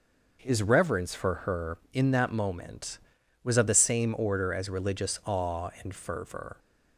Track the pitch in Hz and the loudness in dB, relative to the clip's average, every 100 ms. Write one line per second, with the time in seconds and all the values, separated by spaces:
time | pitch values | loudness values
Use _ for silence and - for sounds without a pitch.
0 | _ _ _ _ 127 117 98 131 180 98 | _ _ _ _ -2 0 6 6 6 0
1 | 87 - 98 87 - 87 82 82 _ 131 | -2 -2 -2 0 -2 -4 -4 -8 _ 0
2 | 135 131 123 110 101 87 85 107 - - | 2 4 2 0 -2 -4 -10 -12 -12 -14
3 | - _ _ _ 123 120 107 104 - 117 | -20 _ _ _ 2 4 6 4 4 2
4 | 117 113 110 98 92 90 98 92 98 95 | 0 0 0 0 0 -2 -4 -4 -2 -2
5 | 95 - - 95 87 85 87 - 95 95 | -4 -4 -2 -2 -2 -4 -6 -8 -12 -10
6 | - 85 90 - - - _ _ _ | -8 -8 -8 -10 -12 -14 _ _ _